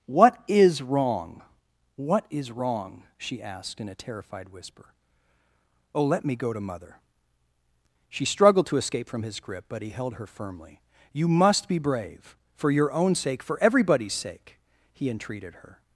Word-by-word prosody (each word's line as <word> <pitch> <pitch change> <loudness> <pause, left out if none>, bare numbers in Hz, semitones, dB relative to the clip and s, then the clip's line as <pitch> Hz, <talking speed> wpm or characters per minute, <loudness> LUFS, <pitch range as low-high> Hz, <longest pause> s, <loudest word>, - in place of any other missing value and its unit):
"What 230 - +7
is 185 -7 +6
wrong? 125 -10 -2 0.5
What 195 +10 -1
is 145 -5 -7
wrong?" 115 -5 -6
she 125 -4 -8
asked 95 -1 -11
in 110 - -9
a 95 - -14
terrified 105 -4 -13
whisper. 95 -2 -19 1.0
"Oh, 150 - 0
let 145 - 0
me 140 -4 -2
go 120 -1 -4
to 105 - -8
mother." 90 -7 -12 1.1
She 140 - -5
struggled 200 +4 +6
to 145 - -1
escape 120 -2 -3
from 120 -2 -7
his 110 -1 -8
grip, 95 -4 -12
but 110 -2 -9
he 105 - -10
held 125 +1 -7
her 110 -3 -12
firmly. 90 - -15 0.3
"You 155 +4 -1
must 185 +5 +4
be 180 - -1
brave, 140 -8 -5 0.2
for 150 - 0
your 145 0 +2
own 175 +5 +2
sake 135 -6 -3
for 160 - -6
everybody's 215 - +3
sake," - - -9 0.3
he 140 - -6
entreated 105 -6 -9
her. - - -24
125 Hz, 165 wpm, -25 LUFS, 105-150 Hz, 1.1 s, What